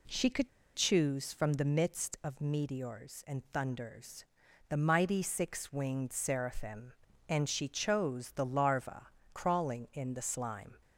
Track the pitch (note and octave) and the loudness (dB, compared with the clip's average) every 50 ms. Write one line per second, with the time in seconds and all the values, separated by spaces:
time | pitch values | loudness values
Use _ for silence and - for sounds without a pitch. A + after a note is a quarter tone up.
0 | _ - - - - B3+ - - A3+ - _ _ _ _ _ - - - G3+ F3 | _ -6 -2 2 2 2 4 2 -2 -2 _ _ _ _ _ 0 2 6 6 6
1 | D#3 C#3+ C#3 C#3 - - - - D#3 D3+ D3 C3+ C#3+ C#3+ D3 D#3 E3 E3+ - - | 6 4 2 -2 -4 -8 0 2 2 2 4 4 4 4 4 4 4 2 0 -4
2 | - - - - - D3+ C3 - D3 D3 D3 D3 D3 C3+ C3+ C3 B2+ A#2+ A2 G#2+ | -6 -6 -6 -6 -6 -8 -6 -2 -2 0 0 0 0 -2 -4 -6 -6 -6 -8 -10
3 | B2+ - - - - - C#3+ C3 - - - D3 C3+ C3 B2+ A#2+ A#2+ A2 - - | -12 -14 -16 -16 -8 -6 -6 -6 -6 -4 -4 -2 -2 -2 -2 -4 -6 -10 -12 -16
4 | - - - - - _ _ _ _ _ - _ - _ D#3 D3 D3+ D#3+ D#3+ E3+ | -16 -16 -16 -18 -18 _ _ _ _ _ -20 _ -6 _ 0 2 4 4 4 4
5 | F#3 E3+ G3+ F#3+ F3+ - - - F3 - - - - - - C#3+ C#3 C3+ C3 C3+ | 4 4 2 0 0 -2 0 -2 -2 -2 -2 -10 -10 -6 -4 -2 -2 0 0 -2
6 | C3 B2 - - - - C3+ B2+ B2 B2 - - - G#2+ G#2+ G#2+ A#2+ B2 - _ | -2 -4 -4 -4 -2 0 0 0 0 -2 -2 -4 -4 -4 -8 -10 -12 -16 -20 _
7 | - _ - _ _ - E3 D3 D3 - - - D3+ C3+ - - - - G#3 G#3+ | -20 _ -20 _ _ 0 2 2 2 2 0 -2 -4 -4 -4 -2 0 2 2 2
8 | F#3+ D3 B2+ B2 B2 - - - C3+ B2+ B2+ C#3+ C#3+ C#3 C3+ C3 - - - - | 2 0 -2 -4 -8 -8 -4 -2 -2 0 2 4 4 4 4 2 -2 -6 -14 -14
9 | - - _ - _ - - - - F3+ F3 F3 E3+ C#3 A#2+ A#2+ A#2 - - D3 | -18 -20 _ -20 _ -18 -16 -2 0 2 2 2 2 0 -2 -4 -8 -10 -6 -6
10 | C3 B2+ B2+ B2 - - - B2+ B2 A#2 G#2+ G2+ - - - - _ _ _ | -4 -4 -4 -4 -4 -4 -4 -2 -4 -4 -4 -8 -10 -16 -20 -20 _ _ _